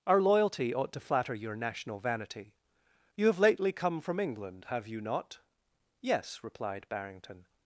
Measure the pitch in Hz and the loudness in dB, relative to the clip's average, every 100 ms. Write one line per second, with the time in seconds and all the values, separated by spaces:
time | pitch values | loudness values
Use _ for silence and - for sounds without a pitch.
0 | - 196 190 208 208 - 123 127 139 135 | 6 6 8 6 4 2 -2 0 -4 -6
1 | - 139 123 113 110 107 117 104 - 104 | 0 0 0 -6 -6 -4 -6 -6 -8 -4
2 | 120 113 104 110 104 _ _ _ _ _ | -2 -4 -6 -12 -14 _ _ _ _ _
3 | _ - 214 180 208 - 190 - 175 165 | _ 2 2 6 4 6 0 0 -2 0
4 | 160 180 190 107 98 92 - 123 110 110 | -2 -2 -2 -4 -8 -10 -6 -6 -6 -8
5 | 107 143 - - _ _ _ _ _ _ | -4 -4 -4 -18 _ _ _ _ _ _
6 | 247 165 - - 113 - 107 98 - 104 | -2 -2 -2 -12 -12 -6 -6 -6 -8 -8
7 | 98 95 - 92 90 _ | -8 -12 -16 -20 _ _